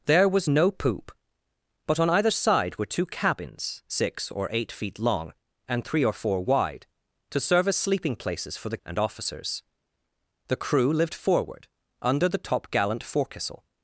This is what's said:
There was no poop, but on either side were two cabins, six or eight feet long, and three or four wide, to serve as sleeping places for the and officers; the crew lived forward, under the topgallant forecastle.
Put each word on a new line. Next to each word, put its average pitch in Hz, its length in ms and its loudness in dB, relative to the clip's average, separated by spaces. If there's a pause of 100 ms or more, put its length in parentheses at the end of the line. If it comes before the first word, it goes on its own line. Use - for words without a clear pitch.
There 180 200 6
was 190 220 2
no 156 240 4
poop, - 400 -2 (720)
but 156 140 0
on 165 120 4
either 208 200 4
side 120 480 0
were 107 80 -2
two - 180 -2
cabins, - 840 -4
six - 420 -4
or 95 220 -4
eight 117 180 -4
feet - 280 -8
long, 104 340 0 (340)
and 120 180 -4
three 151 200 0
or 107 80 2
four 95 280 -2
wide, 95 460 0 (440)
to 143 100 -2
serve 180 260 2
as 190 100 0
sleeping 190 380 -2
places - 420 -6
for - 120 -8
the 113 160 -4
and 87 140 -4
officers; - 640 -4 (840)
the 127 80 0
crew 135 340 2
lived 160 220 0
forward, - 540 -2 (340)
under 143 260 2
the 180 100 0
topgallant 110 640 0
forecastle. - 640 -4 (200)